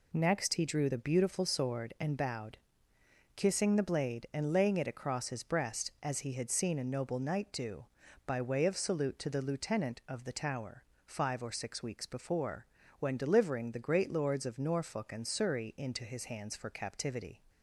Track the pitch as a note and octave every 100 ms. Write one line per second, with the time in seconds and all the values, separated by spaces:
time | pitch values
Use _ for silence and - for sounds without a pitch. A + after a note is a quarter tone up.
0 | _ D#3+ E3 G3 - - D#3+ D3+ C#3 B2+
1 | C#3 E3+ F#3+ - F#3 - C3 A#2+ A#2 -
2 | D#3 C3+ C3+ A2+ G#2+ - _ _ _ _
3 | _ - _ - G3 - G#3 G#3 F#3+ E3
4 | C3 A#2 - D3+ D3+ F3+ G3+ F#3+ C3 -
5 | C#3+ B2+ - B2 - E3 B2 - - _
6 | D3 C3+ C#3+ B2+ A#2+ - F#3 D#3 B2+ C3+
7 | C3 B2+ C3+ F#3+ G#3 - A#2 E2+ - _
8 | - - - B2+ B2 C3+ E3+ F#3+ - F3
9 | C#3 - D3+ C#3 C3+ C#3 - A3 C#3 A#2
10 | - B2+ B2+ - D3+ B2+ G#2+ - _ _
11 | _ - C#3 B2 A#2+ - A#2 - A#2 G2+
12 | - B2+ - E3+ B2+ - - _ - -
13 | C#3 C3 C3+ G#3+ F#3+ B2+ A#2 A#2 C3 E3+
14 | G3 E3 C#3+ C#3 C3 A2+ C#3+ E3+ D#3 A2
15 | - A2 A2+ - G#3 C3 A2 - C3+ A#2+
16 | G#2+ B2 - A2+ G#2 - A2 - G2+ -
17 | C#3+ B2 G2+ - _ _